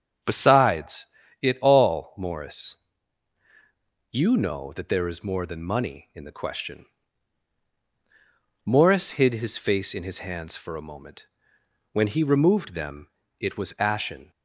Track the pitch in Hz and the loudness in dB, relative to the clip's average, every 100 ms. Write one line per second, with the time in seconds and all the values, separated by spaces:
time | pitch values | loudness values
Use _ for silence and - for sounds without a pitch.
0 | _ _ - - 139 135 123 82 73 - | _ _ -2 4 6 6 6 0 -6 -10
1 | - _ _ _ 131 127 139 139 110 80 | -12 _ _ _ -4 0 4 6 6 0
2 | - - 90 80 71 - - - _ _ | -8 -8 -6 -6 -6 -6 -6 -14 _ _
3 | _ _ _ _ _ _ _ _ _ _ | _ _ _ _ _ _ _ _ _ _
4 | _ 117 185 247 92 73 69 80 90 95 | _ -2 2 2 0 -4 -8 -10 -2 -2
5 | 87 85 101 95 87 82 85 113 104 69 | -2 -4 -4 -4 -4 -8 -4 -2 -2 -8
6 | _ - 73 - 71 - - - - _ | _ -16 -16 -8 -8 -8 -12 -16 -20 _
7 | _ _ _ _ _ _ _ _ _ _ | _ _ _ _ _ _ _ _ _ _
8 | _ _ _ _ _ _ - 131 175 190 | _ _ _ _ _ _ 2 6 6 6
9 | - - 131 113 113 - - 98 95 98 | 0 2 2 2 -6 -4 0 0 0 -6
10 | 90 92 95 87 80 - - 80 78 73 | -6 -8 -8 -8 -8 -10 -8 -10 -10 -16
11 | 71 - - _ _ _ _ _ _ 104 | -18 -20 -20 _ _ _ _ _ _ 0
12 | 104 151 147 139 160 208 - 87 76 71 | 0 0 2 4 4 2 -2 -8 -8 -10
13 | - _ _ _ 98 - 95 - 104 107 | -20 _ _ _ -8 -4 -8 -2 -2 -2
14 | - 69 69 _ | -6 -10 -18 _